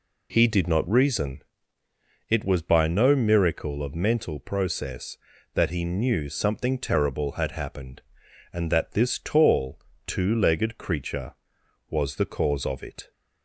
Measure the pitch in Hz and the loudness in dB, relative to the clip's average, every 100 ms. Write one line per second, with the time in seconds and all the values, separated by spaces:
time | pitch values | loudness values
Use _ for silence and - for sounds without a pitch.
0 | _ _ _ 117 117 104 85 80 78 117 | _ _ _ 2 4 4 2 0 2 2
1 | 139 - 69 67 _ _ _ _ _ _ | 2 -2 -6 -6 _ _ _ _ _ _
2 | _ _ _ 110 101 90 - 82 80 87 | _ _ _ -2 2 0 4 4 4 2
3 | 127 143 110 107 90 - 76 71 71 78 | 2 2 4 4 4 0 -6 -4 -4 -2
4 | 101 117 - 76 - 98 92 - 67 64 | 0 -2 -4 -8 -4 -2 -2 -4 -8 -8
5 | - - _ - _ - 80 87 85 90 | -12 -16 _ -20 _ 0 0 0 -2 0
6 | 127 92 73 - 104 110 127 131 - 82 | 0 0 -2 -2 -2 0 -2 -4 0 0
7 | 73 67 73 - 78 - 71 69 65 64 | 0 -2 -4 -2 -4 -4 -8 -8 -12 -14
8 | _ - _ - - 87 82 80 - 98 | _ -20 _ -20 -10 -4 0 0 0 0
9 | 123 - - 151 151 73 65 - _ - | 0 -2 0 4 6 4 -2 -12 _ -18
10 | - - 95 113 90 82 113 - - 80 | -8 -2 0 2 2 2 -2 -6 -4 -4
11 | - 71 65 _ _ _ _ _ _ 78 | -4 -8 -8 _ _ _ _ _ _ -2
12 | 71 - 101 - 78 71 69 65 58 - | -2 -2 -4 0 0 0 -2 -6 -10 -14
13 | - _ _ _ | -20 _ _ _